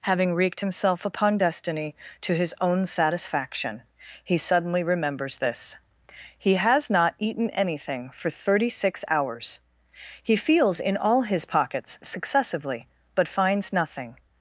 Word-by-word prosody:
Having 185 -2 +1
wreaked 185 +2 0
himself 190 -1 0
upon 205 +1 +1
Destiny 160 -4 -1 0.3
to 175 - 0
his 170 0 +1
own 185 +1 +1
satisfaction, 175 -1 0 0.4
he 180 - 0
suddenly 175 +2 +2
remembers 145 -6 -2
this 120 - 0 0.6
he 195 - +2
has 240 +7 +3
not 170 -3 +3
eaten 220 +1 -2
anything 145 -10 -4
for 165 - -5
thirty 200 +8 +1
six 195 -5 +1
hours. 135 - 0 0.6
He 225 - +3
feels 250 - +4
in 195 +1 -1
all 230 +6 +2
his 190 -8 0
pockets - - -1
successively, 145 - 0 0.3
but 185 -3 +2
finds 195 +2 0
nothing. 140 -8 -4
180 Hz, 135 wpm, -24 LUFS, 160-200 Hz, 0.6 s, feels